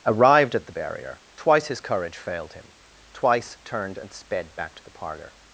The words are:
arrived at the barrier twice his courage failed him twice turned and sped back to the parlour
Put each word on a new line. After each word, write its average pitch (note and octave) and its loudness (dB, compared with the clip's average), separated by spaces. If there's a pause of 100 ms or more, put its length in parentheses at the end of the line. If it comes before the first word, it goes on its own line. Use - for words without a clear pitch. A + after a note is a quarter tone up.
arrived B2 6
at G#2+ -2
the - -18
barrier D#2 -10 (140)
twice D#3 2
his B2+ -8
courage F2+ -4
failed E2+ -8
him - -20 (440)
twice A#2+ 0
turned G2 -8
and - -14
sped F2 -8
back D#2+ -10
to - -20
the - -20
parlour D2+ -12 (180)